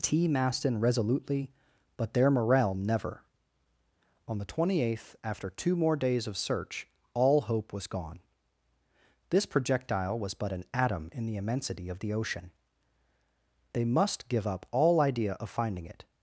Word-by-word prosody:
T. 165 +3 +3
Maston 130 -4 +1
resolutely, 125 +4 +1 0.4
"but 115 -1 -4
their 130 +3 +6
morale 125 -4 +4
never!" 100 +3 -2 1.0
On 110 -2 -4
the 100 - -6
Twenty 170 - +1
eighth, 115 -4 -2
after 105 -3 -5
two 175 - 0
more 160 -2 +3
days 125 -5 +1
of 105 -5 -6
search, - - -3 0.3
all 135 +5 +6
hope 110 -4 -3
was 100 -3 -6
gone. 85 -2 -7 1.1
This 190 +4 +4
projectile 125 -7 0
was 100 -3 -4
but 105 -1 -5
an 90 -1 -6
atom 100 -11 0
in 115 +2 -6
the 110 -2 -4
immensity 105 -3 -3
of 90 0 -7
the 105 0 -4
ocean. 90 -5 -3 1.2
They 120 - 0
must 125 - +2
give 115 -4 0
up 95 -3 -3
all 160 +6 +6
idea 120 -8 +2
of 110 +2 -8
finding 100 -7 -3
it. - - -16
115 Hz, 155 wpm, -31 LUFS, 100-130 Hz, 1.2 s, their